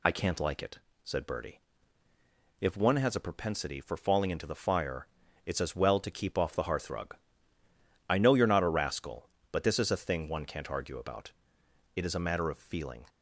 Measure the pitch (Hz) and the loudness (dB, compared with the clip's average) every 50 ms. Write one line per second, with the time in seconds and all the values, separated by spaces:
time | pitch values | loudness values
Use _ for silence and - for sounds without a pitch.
0 | - 87 85 - - 95 85 - 76 73 71 - - - - - _ _ _ _ | 4 2 2 4 0 0 0 0 -2 -2 -2 -4 -10 -12 -14 -18 _ _ _ _
1 | _ - - 69 69 - 64 60 58 64 - _ _ _ _ _ _ _ _ _ | _ -6 -6 -6 -4 -4 -8 -8 -8 -12 -18 _ _ _ _ _ _ _ _ _
2 | _ _ _ _ _ _ _ _ _ _ _ _ 98 95 - 98 104 120 139 143 | _ _ _ _ _ _ _ _ _ _ _ _ -2 -2 0 4 2 4 4 4
3 | 131 123 101 87 - 87 82 - - 110 104 - - 71 69 69 - - 85 78 | 0 0 -2 -2 -6 -6 -10 -6 -6 -4 -4 -4 -6 -6 -8 -8 -6 -8 -8 -4
4 | - - 98 101 98 92 87 78 - 76 78 - - - 92 87 78 67 64 69 | 2 2 2 4 2 0 -2 -4 -6 -8 -10 -6 -2 0 0 0 0 -2 -6 -10
5 | - _ _ _ _ _ _ _ _ - 87 - 90 82 - 90 95 98 98 101 | -12 _ _ _ _ _ _ _ _ -6 -2 -2 -2 -2 2 2 4 4 4 4
6 | - 104 - - 104 92 - 95 87 82 - - 82 - 78 73 - - 67 55 | 0 -4 -6 -4 -6 -2 0 0 0 0 0 -4 -2 0 -2 -2 -2 -6 -8 -8
7 | 50 - - _ _ _ _ _ _ _ _ _ _ _ _ _ _ _ _ _ | -8 -12 -16 _ _ _ _ _ _ _ _ _ _ _ _ _ _ _ _ _
8 | _ - 92 95 104 123 139 127 120 110 104 98 90 85 80 80 73 67 - - | _ 0 2 6 8 8 8 8 6 6 6 6 6 4 2 2 0 0 -4 -6
9 | - 76 58 58 - _ _ _ _ _ - - - 113 - - 113 - 104 - | -8 -10 -12 -12 -16 _ _ _ _ _ -4 0 0 2 2 2 2 0 0 -2
10 | - - 92 82 80 78 80 78 76 - - 76 69 - 71 69 69 67 67 62 | 0 -2 -2 -2 -2 -4 -6 -6 -6 -6 -8 -10 -8 -4 -6 -6 -6 -6 -10 -10
11 | 65 - 60 - - - _ _ _ _ _ _ _ _ _ _ _ _ _ 90 | -8 -10 -10 -12 -14 -16 _ _ _ _ _ _ _ _ _ _ _ _ _ -4
12 | 87 87 85 90 87 85 85 85 85 80 71 - - - - 85 73 67 60 58 | -4 -2 -2 -2 -2 0 0 0 0 -2 -4 -6 -10 -8 -6 -6 -6 -6 -10 -14
13 | 65 - _ _ | -18 -20 _ _